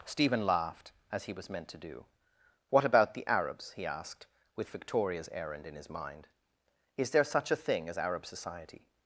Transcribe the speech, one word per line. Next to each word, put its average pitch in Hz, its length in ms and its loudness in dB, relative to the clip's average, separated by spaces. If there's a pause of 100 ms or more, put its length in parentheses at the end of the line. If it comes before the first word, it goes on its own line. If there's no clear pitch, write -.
Stephen 123 440 2
laughed, 85 460 0 (180)
as 101 140 -4
he 107 80 -6
was 90 160 -10
meant 85 180 -6
to - 100 -14
do. 73 300 -12 (640)
"What 135 120 8
about 117 300 8
the - 140 -8
Arabs?" 80 460 0
he 92 120 -8
asked, 78 400 -8 (300)
with 104 160 -6
Victoria's 95 580 -2
errand 76 380 -8
in 73 80 -12
his 73 160 -14
mind. 76 360 -10 (720)
"Is 131 140 -2
there 151 120 6
such 143 280 0
a 156 100 0
thing 87 260 -2
as 85 120 -6
Arab 85 260 -2
society?" - 600 -12 (180)